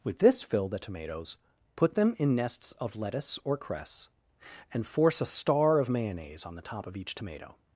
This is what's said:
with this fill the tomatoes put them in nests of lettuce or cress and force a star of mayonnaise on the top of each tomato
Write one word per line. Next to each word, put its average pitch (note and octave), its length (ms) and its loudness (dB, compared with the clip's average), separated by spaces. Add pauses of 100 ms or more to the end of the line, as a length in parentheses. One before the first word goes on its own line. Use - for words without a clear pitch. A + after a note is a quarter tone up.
with F#2 160 -4
this B3 220 8
fill G2+ 260 -2
the G2 120 -4
tomatoes D#2+ 580 -8 (380)
put E3+ 200 2
them A3 220 4
in C#3+ 180 4
nests A#2+ 380 -2
of A#2+ 220 -6
lettuce G#2+ 480 -4
or C#3+ 140 0
cress - 520 -8 (640)
and A#2 120 -2
force D#3 360 4
a - 40 0
star D3+ 540 4
of B2 100 2
mayonnaise F2+ 560 -2
on E2+ 100 -12
the E2+ 60 -12
top - 260 -10
of F#2+ 100 -10
each F#2 160 -8
tomato D#2 420 -10 (200)